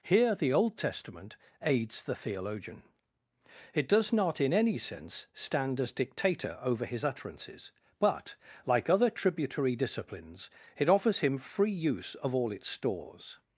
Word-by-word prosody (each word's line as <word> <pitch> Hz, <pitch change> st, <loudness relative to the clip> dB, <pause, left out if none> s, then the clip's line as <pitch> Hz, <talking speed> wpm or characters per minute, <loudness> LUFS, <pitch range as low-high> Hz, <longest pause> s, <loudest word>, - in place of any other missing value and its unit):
Here 215 Hz, +4 st, +5 dB
the 145 Hz, -8 st, +1 dB
Old 215 Hz, -, +3 dB
Testament -, -, -6 dB, 0.2 s
aids 120 Hz, -7 st, 0 dB
the 130 Hz, -4 st, -3 dB
theologian. 105 Hz, -2 st, -7 dB, 0.9 s
It 150 Hz, -, +1 dB
does 210 Hz, +1 st, +4 dB
not 185 Hz, -10 st, +2 dB
in 135 Hz, +3 st, +3 dB
any 220 Hz, +3 st, +4 dB
sense -, -, -7 dB
stand 135 Hz, -, -2 dB
as 125 Hz, -3 st, -1 dB
dictator 175 Hz, +6 st, -1 dB
over 125 Hz, -2 st, 0 dB
his 120 Hz, -2 st, -4 dB
utterances, -, -, -6 dB, 0.3 s
but, -, -, +1 dB, 0.3 s
like 125 Hz, +3 st, +2 dB
other 215 Hz, +6 st, +6 dB
tributary 145 Hz, -, 0 dB
disciplines, 85 Hz, -5 st, -6 dB, 0.3 s
it -, -, +1 dB
offers 200 Hz, +2 st, +5 dB
him 140 Hz, -4 st, +2 dB
free 200 Hz, +10 st, 0 dB
use 165 Hz, -4 st, -2 dB
of 135 Hz, -2 st, -3 dB
all 120 Hz, -4 st, +1 dB
its 100 Hz, -, -7 dB
stores. -, -, -5 dB
140 Hz, 145 wpm, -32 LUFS, 125-195 Hz, 0.9 s, other